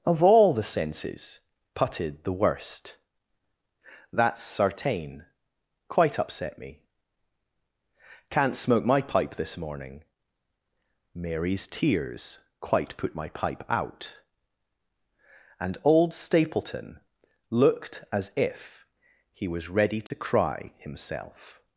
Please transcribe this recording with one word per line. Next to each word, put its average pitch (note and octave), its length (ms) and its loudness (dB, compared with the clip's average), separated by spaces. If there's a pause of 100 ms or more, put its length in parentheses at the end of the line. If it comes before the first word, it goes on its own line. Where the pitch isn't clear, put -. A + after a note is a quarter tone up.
Of E3+ 200 2
all G3+ 280 8
the A2 120 0
senses - 760 -2 (340)
putted D#2+ 480 -2
the F#2+ 100 -2
worst, - 640 0 (1120)
that's A#2 300 2
sartain, F2+ 840 0 (640)
quite D#3+ 280 2
upset - 400 -4
me, C2+ 220 -14 (1500)
can't C#3 260 2
smoke A#2 260 4
my C3+ 180 4
pipe F2+ 340 0
this - 240 -6
morning, C#2+ 440 -10 (1120)
Mary's E2+ 540 -2
tears D2 720 -2 (220)
quite - 360 -2
put - 160 -6
my D#2 160 -8
pipe - 400 -6
out", - 520 -4 (1400)
and F#2 240 -6
old E3 300 4
Stapleton - 880 -2 (500)
looked - 600 2
as G2+ 240 -2
if - 500 -6 (460)
he - 160 -8
was E2 200 -6
ready G#2 320 0
to - 140 -10
cry - 640 -2
himself. - 840 -8 (180)